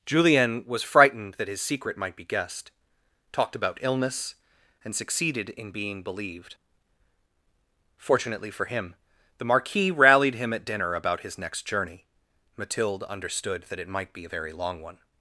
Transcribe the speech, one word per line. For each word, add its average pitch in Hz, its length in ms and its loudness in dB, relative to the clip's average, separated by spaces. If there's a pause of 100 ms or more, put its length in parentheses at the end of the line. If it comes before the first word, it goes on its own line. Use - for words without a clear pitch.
Julien 135 600 4
was 117 180 -4
frightened 117 540 6
that 104 100 -4
his 98 140 -8
secret 135 360 -4
might 95 180 -6
be 87 100 -18
guessed, - 460 -6 (600)
talked - 220 0
about 101 260 -2
illness 131 540 -2 (500)
and 107 100 -10
succeeded 117 560 -4
in 107 220 -12
being 101 300 -8
believed. 92 520 -10 (1400)
Fortunately 107 540 0
for - 160 -4
him 101 280 -6 (440)
the 123 60 -8
marquis 131 440 2
rallied 139 460 8
him 117 180 -4
at 110 120 -6
dinner 95 300 -4
about 87 260 -2
his - 180 -12
next 85 240 -8
journey; 95 420 -6 (520)
Mathilde 104 480 -4
understood 92 640 -6
that 90 100 -8
it 90 100 -10
might 95 240 -6
be 87 100 -14
a 82 60 -14
very 80 260 -8
long 87 300 -8
one. 85 160 -18 (220)